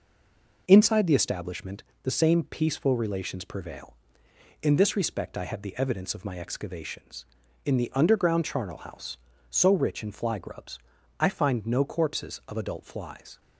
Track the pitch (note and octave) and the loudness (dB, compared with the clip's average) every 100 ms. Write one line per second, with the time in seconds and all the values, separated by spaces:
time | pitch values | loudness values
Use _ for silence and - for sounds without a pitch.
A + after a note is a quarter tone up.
0 | _ _ _ _ _ _ - G3+ - A3 | _ _ _ _ _ _ 8 8 10 2
1 | F3+ C#3 - F#2 F2+ F2 F#2+ G2 _ _ | 4 2 2 -4 -6 -8 -8 -10 _ _
2 | - - D#3+ E3+ D#3+ - D#3+ - C#3 B2 | -6 0 4 2 0 -2 -2 0 0 0
3 | A2 G2 F#2+ F#2 - G2 D#2+ C#2 - _ | -2 -4 -6 -10 -8 -8 -8 -12 -14 _
4 | _ _ _ _ - _ D3+ D3 G3 G#3 | _ _ _ _ -20 _ 0 4 4 2
5 | - - F2+ G2 F2+ G#2 G2+ - C3 F#2+ | -2 -4 -6 -6 -6 -6 -8 -4 -4 -4
6 | F#2 F#2+ G2 F2+ E2+ - F#2+ F2 D#2 - | -6 -8 -8 -8 -10 -8 -8 -8 -10 -14
7 | _ - - _ _ _ - C3 A#2+ C3+ | _ -20 -20 _ _ _ -2 0 0 2
8 | F3 A3 F3 E3 D#3+ C#3 G2 D2+ - - | 2 4 2 0 0 -4 -6 -10 -14 -14
9 | - - _ _ _ - F#3 G3 B2+ - | -14 -16 _ _ _ 2 4 4 2 -2
10 | G#2+ - A#2 G#2 - - - - _ _ | -8 -4 -4 -4 -8 -14 -14 -20 _ _
11 | _ _ F3 - C#3+ B2 G2+ B2 C#3 - | _ _ 0 4 2 2 0 0 0 0
12 | D#3 - D#2+ - - A2 G2+ E2 - G#2+ | -2 -2 -10 -14 -8 -6 -4 -6 -8 -10
13 | E2+ - - - _ | -10 -12 -18 -20 _